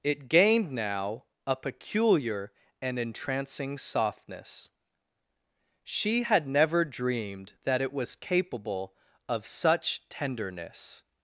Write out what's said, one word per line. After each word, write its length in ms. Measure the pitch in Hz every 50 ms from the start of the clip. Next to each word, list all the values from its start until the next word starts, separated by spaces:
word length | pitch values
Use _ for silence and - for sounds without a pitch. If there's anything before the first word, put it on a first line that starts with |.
| -
It 260 | 143 147 143 139 120
gained 420 | 151 165 196 214 226 233 208 151
now 540 | 131 120 107 101 101 98 98 101 110 127 _ _ _ _ _
a 100 | 135 131
peculiar 960 | - - 135 - _ - - - 214 233 226 190 151 127 113 107 101 98 - _ _ _ _ _ _
and 160 | 131 127 123
entrancing 800 | 123 117 117 110 - - - 131 135 135 - - - 139 135 139
softness. 920 | 139 - - - 123 113 104 - - _ - 95 90 - - - - - - _ _ _ _ _ _ _ _ _ _ _ _ _ _ _ _ _ _ _ _ _ _ _
She 400 | - - - - 208 226 240
had 260 | 233 - 226 175 151
never 360 | 135 135 143 156 156 160 170 165
dreamed 720 | 147 123 - 123 127 123 117 107 101 98 95 98 - _ _ _
that 180 | 139 131 127
it 100 | 135 131
was 240 | 135 139 123 113 -
capable 760 | _ - - 180 180 175 - 139 113 104 113 98 95 95 - _ _ _ _ _ _ _
of 180 | - 120 110 107
such 640 | - - - - 160 165 170 - - - - _ _
tenderness. 920 | - - 147 135 131 113 104 95 92 87 82 85 - - - - - - _ _ _ _